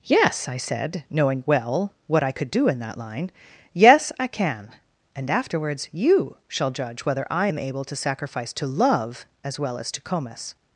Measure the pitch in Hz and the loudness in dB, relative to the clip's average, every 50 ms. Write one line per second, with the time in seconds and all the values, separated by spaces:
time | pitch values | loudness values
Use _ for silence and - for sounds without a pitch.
0 | _ - 277 427 415 165 - - - - 127 127 - - 131 107 113 156 175 175 | _ 4 4 6 6 4 2 -2 -8 -8 -6 -8 -4 -4 -4 -4 -4 -4 -6 -8
1 | - _ - 156 147 135 135 131 127 147 147 131 113 120 123 170 202 196 _ _ | -8 _ 0 2 2 2 0 -2 2 2 2 2 2 0 -2 -2 -2 -4 _ _
2 | _ - 156 160 147 131 - - 139 123 - 240 285 220 139 123 117 110 - - | _ 0 2 2 2 0 -2 -4 -8 -2 0 2 2 2 0 0 -6 -8 -8 -10
3 | 117 110 107 123 175 185 _ - - - - - _ _ _ 175 202 233 277 311 | -10 -8 -6 -6 -6 -8 _ -18 -20 -20 -20 -20 _ _ _ 8 10 10 10 10
4 | - - - - 254 247 - - 202 160 120 104 101 110 - _ _ _ _ _ | 6 -6 -6 -6 -6 -6 -2 -2 -2 -2 -2 -4 -10 -18 -20 _ _ _ _ _
5 | _ _ _ 135 135 131 160 226 262 - - 160 156 151 147 135 - - - 165 | _ _ _ -8 -4 -2 -2 -2 -2 -2 -4 -2 -2 -4 -4 -6 -8 -10 -6 0
6 | 214 311 392 381 139 127 123 _ _ _ - - 151 135 127 - 131 117 120 120 | 4 4 4 4 4 -2 -8 _ _ _ -4 -2 -2 -2 0 -2 -6 -6 -6 -4
7 | - 147 135 135 135 - - 170 196 208 165 - - 135 127 135 135 - 143 - | -2 -2 -2 -2 -2 -2 -2 0 0 0 -2 -2 -6 -6 -6 -6 -6 -6 -8 -4
8 | - 143 135 - 147 135 - 131 120 - - - 151 135 131 156 233 277 233 131 | -2 -4 -2 -4 -6 -6 -6 -8 -8 -6 -6 -6 -4 -4 0 2 4 4 4 2
9 | 110 117 123 - - _ _ _ - 143 131 - 143 127 123 120 - - - - | 0 -4 -8 -14 -18 _ _ _ -10 -8 -6 -4 -4 -4 -4 -6 -8 -10 -10 -12
10 | _ - 190 165 139 113 117 - - - - _ _ _ _ | _ -6 -4 -4 -4 -8 -10 -12 -14 -14 -16 _ _ _ _